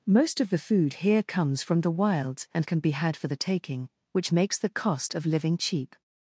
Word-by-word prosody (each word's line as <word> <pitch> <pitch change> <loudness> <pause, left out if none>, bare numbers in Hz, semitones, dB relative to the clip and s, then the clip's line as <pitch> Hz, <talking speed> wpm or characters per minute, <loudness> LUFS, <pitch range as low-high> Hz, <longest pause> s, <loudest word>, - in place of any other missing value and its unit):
Most 270 +9 +5
of 260 - 0
the 180 - +2
food 165 -3 +1
here 215 +1 +6
comes 150 -9 -1
from 170 -1 +1
the 175 0 +1
wilds 165 -8 0
and 160 -2 0
can 170 -1 0
be 160 -1 +1
had 155 +1 -1
for 155 - -5
the 145 -1 -4
taking, 145 -7 -3 0.2
which 185 -2 0
makes 175 +4 +3
the 215 - -2
cost 175 -9 -2
of 165 - -4
living 160 +1 +1
cheap. 165 -6 -2
170 Hz, 220 wpm, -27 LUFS, 150-190 Hz, 0.2 s, here